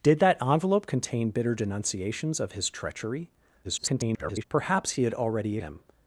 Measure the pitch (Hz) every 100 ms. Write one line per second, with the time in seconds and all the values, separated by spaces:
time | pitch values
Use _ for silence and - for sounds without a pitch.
0 | 143 156 190 175 123 156 185 202 - 127
1 | - 120 113 107 117 113 104 101 - 98
2 | 98 - 156 156 101 101 - - 78 -
3 | 110 139 170 _ _ _ 95 - - 131
4 | 113 110 - 98 - 156 - 190 - -
5 | 120 113 113 110 107 107 78 76 - _